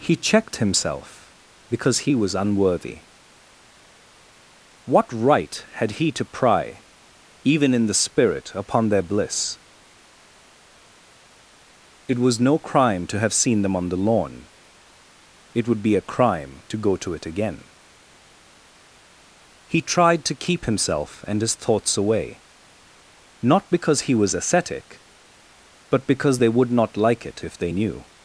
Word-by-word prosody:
He 170 - +2
checked 220 +6 +2
himself 100 -6 -2 0.3
because - - 0
he 145 - +4
was 100 -6 0
unworthy. 100 -2 -1 1.8
What - - +2
right 125 +6 +1
had 110 +2 -4
he 160 -1 +2
to - - -4
pry, - - 0 0.6
even 145 -3 +3
in 115 -2 +2
the 105 -3 +3
spirit, - - +1
upon 110 -2 -1
their 100 -2 +2
bliss? 85 - -2 2.5
It 130 - 0
was 125 -1 +2
no 140 +5 +4
crime 125 - +1
to 105 - -4
have 110 -3 +3
seen 115 -6 +2
them 95 -2 -1
on 90 0 -3
the 90 - -3
lawn. 95 - -1 1.0
It 120 0 -2
would 110 -3 0
be 110 -2 +2
a - - -1
crime 80 - -1
to 110 - -6
go 100 -4 0
to - - -7
it - - -10
again. 100 +2 -6 2.0
He 165 0 0
tried 170 -2 +3
to 155 -4 -2
keep 175 -1 -2
himself 95 -9 -2
and 105 +1 -3
his 115 0 +1
thoughts 110 -3 0
away, 105 +2 -1 1.0
not 150 +11 +3
because 170 -5 +1
he 130 - +3
was 100 -3 +2
ascetic, - - -2 0.9
but - - 0
because 140 -1 +2
they 120 -2 +5
would 120 +2 +2
not 115 -4 +1
like 115 +3 +1
it - - -13
if - - -11
they 85 - -4
knew. 100 +4 -4
115 Hz, 140 wpm, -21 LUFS, 100-130 Hz, 2.5 s, they